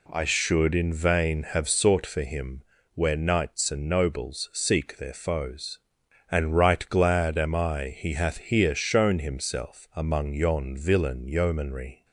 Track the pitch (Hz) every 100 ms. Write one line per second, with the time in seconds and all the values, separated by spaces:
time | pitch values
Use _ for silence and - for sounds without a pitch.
0 | - 82 78 - - 82 80 87 85 80
1 | 87 87 80 78 71 82 76 - 104 92
2 | - - 71 73 65 67 _ _ _ -
3 | 82 76 82 87 73 - - 71 73 90
4 | 90 71 65 - - - - 92 - -
5 | 65 - - 82 65 71 - - _ _
6 | _ _ _ 87 80 82 87 87 - 95
7 | 87 87 82 80 78 82 82 73 67 -
8 | 85 76 85 - - 113 85 69 - 113
9 | 107 90 76 67 - 64 - - - -
10 | 80 78 73 73 82 78 67 67 78 95
11 | 73 64 64 78 87 78 71 65 65 -
12 | _